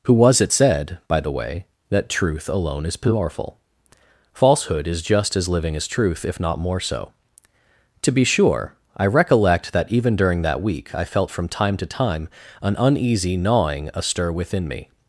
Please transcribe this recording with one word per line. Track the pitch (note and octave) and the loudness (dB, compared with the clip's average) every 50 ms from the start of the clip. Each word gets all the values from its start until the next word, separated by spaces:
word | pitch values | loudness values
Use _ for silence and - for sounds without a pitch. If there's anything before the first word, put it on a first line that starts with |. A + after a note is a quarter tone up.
| _ | _
Who | - B2 | 4 6
was | A2+ A#2+ B2 C3 - | 6 6 6 6 4
it | G2+ - | 2 0
said, | - - C#3 C3+ F2+ C#2+ D2 - F2 - _ | 2 2 2 2 2 0 -2 -8 -10 -14 _
by | _ E2 D#2 | _ -2 0
the | C#2+ D2+ | 0 -2
way, | C#2 B1+ A1+ A#1 C#2+ F#2 - _ _ _ _ _ | -6 -6 -6 -6 -8 -10 -12 _ _ _ _ _
that | G2+ G2+ - - | -2 -2 -2 -2
truth | - - G2 E2+ D#2 D2+ - | -4 -2 -2 -2 -2 -4 -6
alone | - F2 G2+ F2 D2+ C#2 D2 D2+ | -4 -4 -2 -2 -2 -4 -4 -6
is | E2 - | -6 -8
powerful? | - - A2+ A2 G#2+ F2+ E2 - - - - - _ _ _ _ _ _ _ _ _ _ _ _ _ _ _ _ | -2 -2 0 0 0 -2 -4 -4 -8 -10 -10 -12 _ _ _ _ _ _ _ _ _ _ _ _ _ _ _ _
Falsehood | - C3 C3 D3 - - - - D2+ D2 | 4 6 6 6 4 2 -4 -4 -4 -2
is | E2 E2+ E2 | -4 -4 -4
just | E2 - G#2 G2+ G#2 - - | 0 2 2 2 2 0 -2
as | G2 F2 F2 | -2 -2 0
living | F2 E2+ D#2+ E2 D#2 | -2 -2 0 -2 -4
as | D2+ - | -4 -6
truth, | - - - A2+ F#2 D#2+ - - | -4 -2 0 0 0 0 -2 -6
if | E2+ - - | -8 -6 -4
not | F2+ E2 C#2+ C2 | -4 -4 -2 -2
more | E2 F2+ F#2 F#2 | -4 -4 -4 -4
so. | - - - A1+ G1+ - _ _ _ _ _ _ _ _ _ _ _ _ _ _ _ _ _ _ - | -4 -6 -6 -8 -8 -12 _ _ _ _ _ _ _ _ _ _ _ _ _ _ _ _ _ _ -2
To | - | 0
be | B2+ C3 B2+ | 2 4 2
sure, | - - - G3+ D#3+ C#2+ A#1 - - _ _ _ _ _ | 2 4 4 4 4 2 0 -6 -10 _ _ _ _ _
I | - G2 | -2 0
recollect | G2+ G#2+ D3+ F3 - C#3 A2+ G2+ F#2 F2 E2+ - - - | 2 4 2 4 4 4 4 6 4 4 2 0 -2 -2
that | F2+ E2 - | -2 -2 0
even | G#2 A#2+ A#2 B2 A2 | -2 0 2 2 2
during | F#2+ G2 F#2 F2 F2 | 2 2 2 2 0
that | E2 D#2+ C#2 C2+ | 0 -2 -2 -2
week | F#2 A2 E2+ C#2+ - - - | -2 -4 -4 -4 -8 -8 -6
I | D#2 F2 | -6 -6
felt | - - G2+ F#2+ - | -2 0 -2 -2 -2
from | - - F2 | -4 -8 -6
time | F2 - - G#2+ G2+ G2 | -6 -2 -2 -2 -2 0
to | - F#2+ | -4 -6
time | E2 - - C3 A2 D#2+ D#2 D#2 - _ - - - - - | -8 -4 -4 -2 -2 -2 -4 -6 -10 _ -20 -20 -20 -16 -4
an | - G2 G#2 | -2 -2 0
uneasy | - A#2+ C3+ C#3+ - A#2+ B2 A#2 G2+ F2+ F2+ F#2 | 2 2 2 2 2 2 0 0 0 0 -2 -2
gnawing | F2+ F2+ G#2 A#2+ A#2 F2 D2+ D2 D2 D2+ D2 - | 0 0 2 2 2 2 0 -2 -6 -8 -8 -8
astir | E2+ - - - - F2 E2+ | -6 -6 -4 -4 -2 -4 -2
within | E2 F2 F2 - - F#2+ F2 | -2 -4 -4 -4 -4 -4 -4
me | D2 B1 G#1 - _ _ _ _ | -6 -8 -10 -12 _ _ _ _